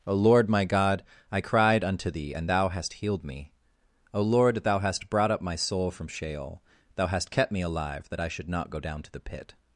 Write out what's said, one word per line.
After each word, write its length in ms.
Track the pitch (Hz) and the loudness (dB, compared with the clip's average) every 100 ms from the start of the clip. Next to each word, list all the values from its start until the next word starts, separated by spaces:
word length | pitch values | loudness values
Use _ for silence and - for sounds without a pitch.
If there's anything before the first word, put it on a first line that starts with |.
O 80 | - | 0
Lord 360 | 98 107 120 107 | 4 6 6 6
my 160 | 104 | 2
God, 380 | 92 98 98 98 - - _ | 2 2 2 0 -6 -20 _
I 80 | 98 | -6
cried 440 | - 117 110 110 | 0 4 4 4
unto 260 | 92 95 92 | 0 -2 -4
Thee, 240 | 80 73 | -6 -8
and 180 | 76 85 | -6 0
Thou 200 | 92 95 | 2 0
hast 260 | 90 - | -2 -8
healed 300 | - 104 95 | -6 -4 -4
me. 280 | 73 67 73 _ _ _ _ _ _ | -6 -12 -14 _ _ _ _ _ _
O 80 | 104 | -2
Lord, 400 | 107 120 123 113 | 2 4 4 2
Thou 160 | 107 101 | 0 2
hast 320 | 98 92 - | 2 -2 -2
brought 220 | 107 107 | 2 2
up 80 | 107 | 0
my 160 | 90 85 | -2 -4
soul 340 | - 95 92 | -2 -2 -2
from 160 | - 82 | -4 -12
Sheol; 560 | - 80 73 69 85 _ _ _ | -8 -8 -8 -10 -12 _ _ _
Thou 140 | - 92 | -4 -2
hast 220 | 92 - | -2 -2
kept 200 | - 131 | 0 0
me 100 | 98 | 0
alive, 480 | 87 80 73 71 - | -2 -2 -4 -8 -8
that 100 | - | -6
I 80 | 85 | -6
should 200 | - 78 | -6 -6
not 220 | 87 - | -4 -4
go 80 | 78 | -8
down 240 | 80 76 | -6 -8
to 80 | - | -10
the 100 | 69 | -12
pit." 360 | - - - _ _ | -10 -12 -14 _ _